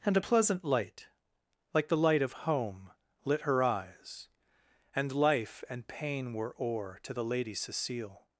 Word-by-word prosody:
And 200 -2 +4
a - - +5
pleasant 205 -2 +4
light, 125 - -1 0.7
like 155 -1 +3
the 165 - +3
light 155 -1 +5
of 130 -2 0
home, 105 -12 -3 0.3
Lit 145 +2 +2
her 135 -3 +3
eyes, 95 -7 -2 0.7
and 140 0 0
life 145 -5 +2
and 125 -2 -9
pain 140 -5 -5
were 110 0 -5
o'er 110 -7 -4
To 135 - -7
the 120 -2 -3
Lady 115 -3 -2
Cecile. 110 0 -3
130 Hz, 155 wpm, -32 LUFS, 110-150 Hz, 0.7 s, a